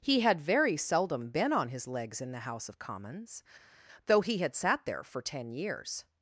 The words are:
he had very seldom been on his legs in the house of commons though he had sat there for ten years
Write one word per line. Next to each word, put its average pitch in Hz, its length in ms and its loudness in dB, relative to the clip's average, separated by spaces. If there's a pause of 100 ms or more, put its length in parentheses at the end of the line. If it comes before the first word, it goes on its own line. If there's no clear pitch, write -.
he 269 180 4
had 202 200 4
very 196 360 4
seldom 160 520 0
been 196 240 2
on 151 160 2
his 127 180 -8
legs 117 340 -6
in 127 100 -6
the 123 180 -8
house 117 220 -8
of 101 100 -16
commons 113 680 -12 (600)
though 208 160 8
he 208 180 0
had 165 160 0
sat 214 300 0
there 82 180 -6
for - 200 -8
ten 123 300 -8
years 160 520 -8 (180)